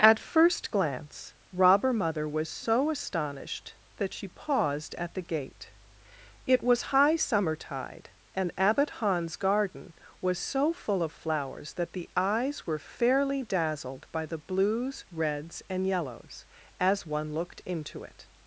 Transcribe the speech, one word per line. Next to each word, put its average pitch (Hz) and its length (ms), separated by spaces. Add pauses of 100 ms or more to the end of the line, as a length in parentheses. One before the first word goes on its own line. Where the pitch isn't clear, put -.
At 220 140
first - 540
glance 147 640 (180)
Robber 190 400
Mother 160 340
was 156 220
so 247 400
astonished 151 840 (220)
that 190 180
she - 160
paused 156 680
at - 180
the 185 80
gate. 147 520 (760)
It 254 160
was 240 320
high 294 200
summertide, 156 920 (280)
and 185 240
Abbot 220 440
Hans' 175 340
garden 190 580 (280)
was 180 160
so 285 340
full 202 300
of 160 100
flowers 151 600
that 175 200
the 180 220
eyes 220 480
were 156 140
fairly 269 640
dazzled 156 720
by 160 160
the 160 100
blues, 214 720
reds, 156 580
and 190 200
yellows, 165 580 (340)
as 185 280
one 151 260
looked 175 320
into 156 380
it. - 240 (180)